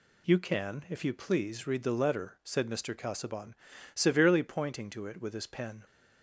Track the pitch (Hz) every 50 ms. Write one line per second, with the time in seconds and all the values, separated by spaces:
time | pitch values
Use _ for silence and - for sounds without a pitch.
0 | _ _ _ _ _ 170 180 180 180 - 131 101 98 101 101 143 147 - 170 -
1 | - 139 120 - - - 196 147 101 104 110 117 - 139 131 127 127 127 117 117
2 | 131 147 139 107 92 98 - _ _ - - 139 123 113 113 107 - - 110 -
3 | - 117 101 - - 107 110 104 104 110 - _ - - - - - - - -
4 | - 165 135 147 160 175 180 160 143 - - 156 147 143 131 - 110 101 - 113
5 | 101 101 113 - 117 107 107 110 - - - - 120 110 110 110 107 _ _ _
6 | _ _ _ _